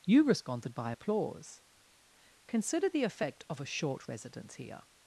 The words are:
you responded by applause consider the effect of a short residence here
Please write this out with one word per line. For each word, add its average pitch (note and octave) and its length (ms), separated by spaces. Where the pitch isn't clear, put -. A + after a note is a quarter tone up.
you C4 180
responded B2 500
by A#2 180
applause D#3 720
consider D#4+ 420
the D4+ 140
effect D#3+ 460
of D#3 100
a C#3+ 60
short - 440
residence B2 480
here - 260